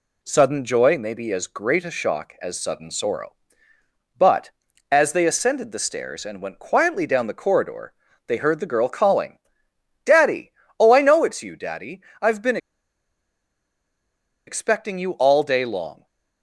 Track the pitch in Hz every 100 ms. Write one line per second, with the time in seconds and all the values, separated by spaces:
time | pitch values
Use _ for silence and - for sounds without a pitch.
0 | _ _ - - 135 143 120 123 127 165
1 | 107 120 113 95 - - 107 170 175 -
2 | 104 76 - _ 90 90 90 76 82 -
3 | 107 78 50 _ _ _ _ _ _ _
4 | _ _ 185 - - _ _ _ _ 143
5 | 151 180 170 - 247 277 123 107 - 73
6 | 64 80 104 98 98 - - 262 233 311
7 | 147 127 113 95 196 180 92 57 57 _
8 | _ _ - 117 147 160 208 117 123 -
9 | 101 123 73 _ _ _ _ _ _ _
10 | - 320 277 131 - _ _ _ 220 254
11 | 285 320 269 - 104 80 90 82 101 185
12 | _ _ 214 214 240 208 _ _ _ _
13 | _ _ _ _ _ _ _ _ _ _
14 | _ _ _ _ - - - 214 - 185
15 | 185 - 135 143 143 127 123 95 80 -
16 | _ _ _ _